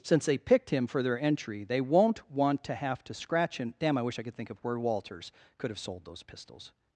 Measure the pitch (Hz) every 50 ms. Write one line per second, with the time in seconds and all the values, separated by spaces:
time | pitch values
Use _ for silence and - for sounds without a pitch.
0 | - - 170 147 - 160 143 127 _ - 254 247 _ - 156 135 123 120 - 139
1 | 123 127 120 120 147 151 151 - - - 104 104 104 101 123 131 131 131 156 180
2 | 214 226 220 - - _ 139 135 139 139 143 135 - - 127 110 143 135 131 -
3 | _ - 151 - - - 165 165 170 160 - - 127 117 - _ 165 156 147 131
4 | 120 123 113 - 113 120 113 - 113 - 110 _ - 120 120 120 117 117 110 101
5 | - - 95 85 85 - _ - - _ _ - - 120 104 - - 107 92 90
6 | 82 82 85 - - - - - - - 60 - - - _ _ _ _ _